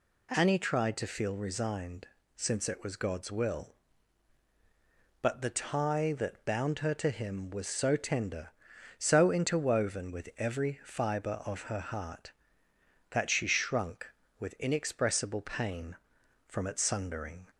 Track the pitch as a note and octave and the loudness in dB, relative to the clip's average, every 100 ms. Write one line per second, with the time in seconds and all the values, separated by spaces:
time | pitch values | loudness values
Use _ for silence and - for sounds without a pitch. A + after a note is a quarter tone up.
0 | _ _ - A3+ F3+ F#3+ - C3+ A2+ A2 | _ _ -2 4 6 4 4 2 2 0
1 | A#2 - G2+ G2 G2+ F#2 A2 G2+ F2+ F2+ | -4 -2 -2 0 -4 -2 0 -2 -4 -10
2 | - _ _ - - A2 - F#2+ G2+ F#2+ | -14 _ _ -6 -2 0 -2 -4 -8 -2
3 | G2+ F#2 - G#2 A#2 D#2 - _ _ _ | -2 -2 -4 0 0 0 -6 _ _ _
4 | _ _ _ _ _ _ _ _ _ _ | _ _ _ _ _ _ _ _ _ _
5 | _ _ B2 C3 B2+ - - D3 D3 D3+ | _ _ 0 0 -4 -4 -2 0 2 2
6 | D#3 C#3+ G#2+ - - A2 C#3 D3+ D#3 D3+ | 0 0 -2 -2 -2 0 0 0 0 0
7 | D#3 A#2 G#2+ G2 F#2+ G2 F#2 - C3+ D3 | 0 0 -4 -4 -4 -6 -4 0 2 2
8 | - C3 G2+ E2 D#2 _ - - - - | 2 0 0 -4 -10 _ -20 -20 -20 -4
9 | - D3+ F3+ F3 E3+ E3+ C3+ A2+ G2+ F#2+ | 6 8 8 6 2 2 4 4 4 -2
10 | F2+ F2+ - - A2+ B2 C#3 C#3 - - | -6 -8 -10 -4 -2 0 -2 -4 -10 -2
11 | A2+ G#2 G#2 G#2+ - G2 - G#2+ G2 A2 | 0 0 -2 -4 -4 -6 -4 -6 -4 -6
12 | E2+ - - _ _ _ _ _ _ _ | -6 -10 -16 _ _ _ _ _ _ _
13 | _ A#2 - - - - - B2+ F2+ - | _ -2 2 0 2 0 2 0 -2 -8
14 | - _ _ _ F#2+ - B2+ D3+ - - | -16 _ _ _ -8 -4 -2 0 -2 0
15 | A#2 - G2+ G#2 - - A2 F2 E2 F2 | 2 2 -2 -4 -4 -4 -2 -2 -8 -12
16 | _ _ _ _ _ - F#2+ - - G#2 | _ _ _ _ _ -2 -2 0 0 0
17 | F#2 D#2+ D#2 F2 F#2+ | -2 -6 -6 -10 -16